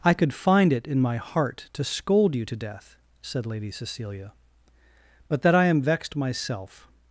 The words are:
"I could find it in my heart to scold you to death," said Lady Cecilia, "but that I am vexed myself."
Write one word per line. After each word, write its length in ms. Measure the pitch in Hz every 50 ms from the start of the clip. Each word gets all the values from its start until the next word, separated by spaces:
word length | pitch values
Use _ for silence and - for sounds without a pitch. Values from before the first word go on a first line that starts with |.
| -
"I 120 | 175 175
could 180 | - 170 143 -
find 400 | - - 185 190 202 196 170 135
it 140 | 117 -
in 120 | 156 139 135
my 180 | 127 120 120
heart 520 | 113 - - - 170 147 120 - - - - -
to 100 | - 139
scold 540 | - - - - - 196 208 214 190 139
you 100 | 120 110
to 120 | - 123
death," 420 | 107 113 104 104 98 - - - _ _ _ _ _
said 240 | - - - 131 107
Lady 240 | 117 110 110 104 104
Cecilia, 640 | 95 - 117 - - - 113 104 101 95 95 101 _ _ _ _ _ _ _ _ _ _ _ _ _ _ _ _ _ _ _
"but 140 | _ 151 135
that 140 | - 175 170
I 140 | 180 180 180
am 120 | 165 151
vexed 340 | 127 147 160 160 - - -
myself." 720 | 147 135 127 123 - - - 123 98 95 107 - - - _ _ _ _ _